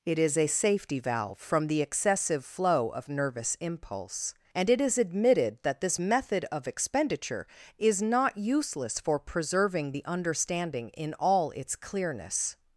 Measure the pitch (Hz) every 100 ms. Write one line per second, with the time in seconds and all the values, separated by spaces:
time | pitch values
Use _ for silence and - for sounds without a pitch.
0 | - 160 160 147 151 - 214 202 - 135
1 | 123 117 104 98 - 160 151 156 143 -
2 | 208 196 - 151 - - 185 156 113 127
3 | 135 143 139 120 117 - 170 170 - 98
4 | 92 - - - _ 180 185 247 277 247
5 | 196 185 233 214 113 107 143 135 185 -
6 | 180 247 - 190 - 151 127 - - 269
7 | 302 156 - 107 - - - _ 220 190
8 | 220 240 262 202 208 285 294 151 117 -
9 | - 147 - 180 151 185 202 180 143 139
10 | - 180 170 156 - 175 175 131 117 -
11 | 156 - 175 190 151 - 131 - - 202
12 | 180 120 80 - - - _